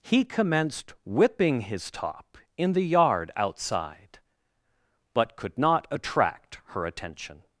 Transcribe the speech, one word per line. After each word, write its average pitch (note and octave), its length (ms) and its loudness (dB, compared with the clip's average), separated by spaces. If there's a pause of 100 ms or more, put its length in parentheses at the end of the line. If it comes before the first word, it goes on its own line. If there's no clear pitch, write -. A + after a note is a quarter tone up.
He B3 240 2
commenced D#3+ 680 -2 (120)
whipping D3 560 2
his G2 300 -8
top - 460 -10 (200)
in F#3 160 0
the F#3+ 80 2
yard D#3 540 2
outside, F#2+ 840 -4 (920)
but A2+ 220 0
could - 220 -10
not D#3 340 2
attract - 760 -2
her F2+ 180 -4
attention. D#2+ 580 -10 (160)